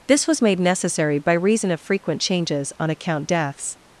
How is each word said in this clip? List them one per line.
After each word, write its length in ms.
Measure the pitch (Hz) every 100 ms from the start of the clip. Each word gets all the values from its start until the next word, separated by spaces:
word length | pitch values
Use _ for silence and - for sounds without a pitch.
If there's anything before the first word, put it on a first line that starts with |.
| -
This 200 | 285 -
was 140 | 311
made 180 | 226 185
necessary 600 | 180 185 180 - 151 147
by 140 | 160
reason 380 | 170 190 220 190
of 80 | 165
frequent 420 | - 196 - 151
changes 520 | - 180 165 143 139 -
on 100 | 160
account 380 | 156 - 156 151
deaths. 500 | 175 143 - - - _ -